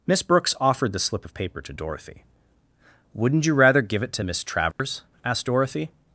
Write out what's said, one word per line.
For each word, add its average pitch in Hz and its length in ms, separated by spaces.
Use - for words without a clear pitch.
Miss - 160
Brooks 175 360
offered 131 340
the 95 60
slip - 260
of - 100
paper 90 260
to 71 140
Dorothy. 78 520
"Wouldn't 143 340
you 156 80
rather 135 260
give 104 220
it - 100
to 104 100
Miss 90 220
Travers?" - 600
asked 123 220
Dorothy. 135 440